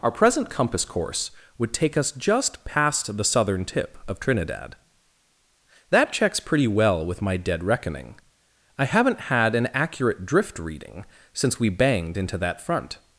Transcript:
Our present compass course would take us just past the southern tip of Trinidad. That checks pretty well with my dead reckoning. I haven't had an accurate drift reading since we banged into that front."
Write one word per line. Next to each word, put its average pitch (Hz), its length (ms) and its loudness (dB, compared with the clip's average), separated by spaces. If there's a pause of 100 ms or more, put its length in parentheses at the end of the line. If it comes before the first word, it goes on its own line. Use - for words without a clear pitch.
Our 120 100 2
present 247 380 2
compass - 360 0
course - 460 -6 (260)
would 117 160 -2
take 156 220 0
us 143 160 0
just - 540 -2
past 147 520 0
the 104 60 -2
southern 98 420 2
tip - 320 -6 (100)
of 98 120 -8
Trinidad. 71 560 -2 (1160)
That 240 220 4
checks - 260 0
pretty 147 280 2
well 101 380 4
with 90 160 -4
my 95 160 0
dead 87 260 -2
reckoning. 85 560 -4 (580)
I 139 80 2
haven't 226 360 2
had 113 320 2
an 117 140 2
accurate 127 580 -2
drift 170 320 0
reading 82 480 -10 (280)
since - 260 0
we 113 100 4
banged 92 480 2
into 95 220 -2
that 87 240 -4
front." - 380 -4 (180)